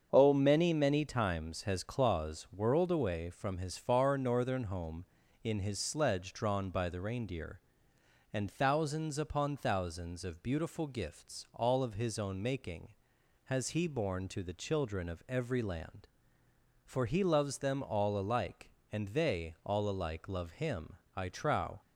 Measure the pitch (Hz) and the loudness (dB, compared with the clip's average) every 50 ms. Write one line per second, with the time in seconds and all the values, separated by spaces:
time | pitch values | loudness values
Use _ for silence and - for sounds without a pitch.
0 | _ _ - 127 139 143 143 143 139 143 147 156 175 175 165 151 147 139 147 151 | _ _ 8 10 10 10 8 6 6 6 8 6 6 4 4 4 4 4 4 2
1 | 151 - - 123 110 95 85 82 78 82 80 - - 104 95 90 - - - - | 0 0 0 0 2 2 2 0 -2 -6 -8 -6 -2 -2 -2 -2 -2 -6 0 2
2 | 131 117 95 80 78 78 78 - - - - 92 107 117 135 165 185 170 175 160 | 4 4 4 2 0 -4 -6 -10 -14 -16 -6 -2 0 2 4 2 2 2 2 2
3 | 123 95 87 80 82 87 - - - 104 92 87 95 90 - - - - 123 127 | 2 0 0 -2 -4 -6 -8 -6 -4 -4 -4 -2 -4 -6 -8 -6 0 2 2 4
4 | 135 139 139 139 131 123 120 123 123 123 131 131 120 92 98 90 85 80 80 85 | 4 4 2 2 0 2 2 2 2 0 -2 -2 -2 -4 -4 -4 -4 -6 -8 -10
5 | 87 _ _ _ _ _ _ _ - 113 107 101 95 104 101 - - - - 151 | -12 _ _ _ _ _ _ _ -4 -2 -2 -2 -2 -2 -4 -4 -4 -4 0 2
6 | 151 127 101 92 95 - - - 117 107 101 98 95 95 87 98 90 87 85 90 | 2 2 2 0 -4 -8 -6 -2 0 0 0 0 -2 -2 0 0 0 0 -2 -4
7 | 92 107 120 123 113 90 90 80 76 78 - - _ _ _ _ _ _ _ _ | -4 -4 -4 -4 -4 -4 -4 -6 -6 -8 -10 -16 _ _ _ _ _ _ _ _
8 | _ _ _ _ _ _ - 110 104 95 - - 139 135 143 156 160 139 143 156 | _ _ _ _ _ _ -4 -2 -2 -4 -2 0 2 2 4 2 0 -2 -2 -4
9 | 160 156 139 143 151 - - 147 143 143 147 - - 127 104 95 92 85 82 90 | -4 -4 -4 -4 -6 -2 -2 -2 0 0 -2 -2 0 0 0 0 0 -2 -6 -6
10 | 85 85 90 82 - 92 85 85 - 113 135 151 165 151 - - 160 143 123 117 | -8 -8 -8 -6 -8 -8 -8 -6 -4 -2 -2 0 -2 -4 -4 -6 -6 -6 -4 -6
11 | 90 73 - - - - - - - - - - 117 120 131 131 135 120 104 98 | -6 -6 -8 -14 -20 -16 -14 -14 -14 -14 -6 0 2 2 2 2 0 -2 -2 -2
12 | 120 117 107 117 104 98 95 95 101 123 139 131 - - 85 85 87 - - _ | -2 -2 -2 -2 -4 -4 -4 -4 -2 -4 -4 -4 -6 -10 -10 -10 -14 -18 -20 _
13 | _ _ _ _ _ _ _ _ _ - 131 131 120 - - 160 180 165 139 123 | _ _ _ _ _ _ _ _ _ -4 -4 -2 -2 -2 0 0 -2 0 0 -2
14 | 104 98 92 92 95 92 - 104 92 87 87 - - - 156 151 143 107 104 92 | 0 0 0 -2 -4 -4 -6 -6 -6 -6 -8 -10 -4 -2 0 0 0 0 -2 -4
15 | 85 85 85 - - - 127 127 123 117 131 123 117 98 87 82 78 - - 101 | -2 -4 -6 -8 -8 -4 -4 -4 -2 0 -2 -2 0 -2 -4 -6 -8 -10 -14 -20
16 | - _ _ _ _ _ _ _ _ _ _ _ _ _ _ _ _ - - 135 | -20 _ _ _ _ _ _ _ _ _ _ _ _ _ _ _ _ -6 -2 0
17 | 127 104 - 190 202 175 156 147 143 143 131 - - 139 135 143 - - 110 104 | 0 2 2 2 4 4 4 4 4 2 -4 -2 -2 -2 -2 -2 -2 -2 0 2
18 | 104 104 101 101 95 101 117 120 95 82 - _ - - _ _ _ _ - 107 | 2 2 2 0 0 0 0 0 0 -4 -8 _ -20 -20 _ _ _ _ -4 -4
19 | 107 98 104 151 165 151 101 85 82 80 80 _ _ - 101 104 104 104 98 95 | -4 -2 0 0 2 2 0 0 -4 -8 -10 _ _ 0 0 2 2 0 0 0
20 | 87 80 80 80 - - 95 90 87 82 - - 151 165 120 85 80 - - - | -2 -2 -4 -6 -6 -4 -4 -4 -4 -4 -6 -6 -4 -4 -4 -4 -6 -10 -16 -20
21 | _ _ _ 98 92 90 - - - 151 131 98 85 - 85 - _ _ _ | _ _ _ -6 -6 -6 -6 -2 0 0 2 2 0 -4 -8 -12 _ _ _